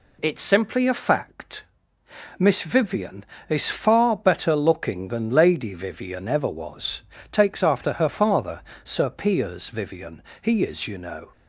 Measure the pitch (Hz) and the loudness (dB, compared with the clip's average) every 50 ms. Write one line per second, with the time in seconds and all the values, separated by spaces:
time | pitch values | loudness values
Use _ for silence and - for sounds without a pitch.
0 | _ _ _ _ - 156 147 - - - 196 226 220 226 - 254 254 254 247 - | _ _ _ _ -4 -4 -4 -2 2 2 4 4 2 0 -2 0 0 0 -2 -2
1 | - - 156 90 - _ _ - - _ - - - _ _ _ _ _ _ _ | 2 2 2 2 0 _ _ -20 -18 _ -16 -16 -16 _ _ _ _ _ _ _
2 | _ _ - - - - - _ 185 202 - - - 156 - 262 233 - - 107 | _ _ -20 -20 -20 -20 -4 _ 4 4 4 4 -2 2 2 2 2 2 -4 -6
3 | 90 - 180 101 - _ - - - _ 156 147 - - - - - 220 220 233 | -6 -8 -12 -14 -16 _ -20 -20 -4 _ -2 -2 0 -4 -6 0 4 4 6 6
4 | 240 240 220 185 _ 190 160 - - 170 156 147 147 160 160 - - - 98 90 | 4 2 0 2 _ 2 2 2 0 0 0 4 4 4 2 2 0 -6 -4 -4
5 | 95 92 117 117 113 110 123 147 170 180 180 143 123 104 92 85 95 95 85 - | -6 -6 -4 -4 -2 2 4 6 6 6 4 2 -4 -8 -8 -6 -8 -8 -8 -8
6 | - 92 90 92 95 107 135 151 143 107 80 80 78 - - - - - - - | -10 -10 -8 -8 -4 -2 -2 0 0 -2 -4 -4 -10 -10 -10 -10 -8 -8 -8 -10
7 | - _ - - - - - - 208 196 - - 196 160 139 - - 151 131 - | -14 _ -20 -20 -14 -4 2 2 2 2 2 0 2 2 2 2 -2 -4 -2 0
8 | 165 147 - - 208 220 196 139 98 87 85 - - - - - _ - - - | -2 -2 2 0 2 2 2 0 0 -4 -12 -12 -14 -20 -20 -20 _ -8 -2 -2
9 | 151 123 - - - 208 202 147 110 92 90 90 - - - 113 101 90 95 90 | -2 -2 -2 -2 -2 0 0 0 -2 -6 -8 -12 -14 -10 -8 -8 -8 -8 -10 -14
10 | 85 82 82 76 _ - - - - 220 233 214 165 - - - - - 101 90 | -12 -14 -14 -16 _ -20 -20 -6 -2 -2 0 0 0 -2 -4 -8 -8 -8 -8 -10
11 | 87 87 80 78 82 - _ _ _ | -10 -10 -12 -12 -14 -18 _ _ _